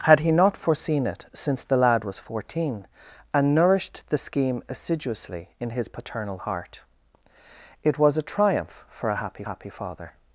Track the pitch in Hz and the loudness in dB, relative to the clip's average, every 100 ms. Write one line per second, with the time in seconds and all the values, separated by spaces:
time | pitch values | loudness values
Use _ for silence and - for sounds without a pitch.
0 | - 151 160 160 196 - - 151 - 151 | 6 6 6 4 4 2 0 0 0 0
1 | 117 87 - - - 135 - 127 123 117 | 0 -4 -12 -6 -2 -2 0 4 4 4
2 | 104 - - 110 - 165 160 107 95 _ | 0 -8 -6 -8 -6 -4 -4 -4 -10 _
3 | - - _ 147 143 151 180 190 - - | -20 -20 _ 2 4 4 4 2 0 -10
4 | _ 151 - 143 131 123 - 135 - 160 | _ -2 -2 -2 -2 -2 -6 -8 -4 -4
5 | 131 110 - 87 87 _ 120 120 113 - | -2 -4 -6 -8 -12 _ -6 -4 -6 -8
6 | - 117 104 95 - 92 - - _ _ | -10 -8 -6 -6 -4 -6 -6 -20 _ _
7 | _ _ _ _ - - - - 156 143 | _ _ _ _ -20 -20 -20 -4 -2 4
8 | 151 147 151 - 208 131 80 - - - | 2 2 -4 0 0 0 -4 -14 -20 -6
9 | 113 104 104 - 104 98 104 - 98 87 | -4 -4 -6 -10 -10 -10 -12 -10 -10 -10
10 | 85 _ _ | -14 _ _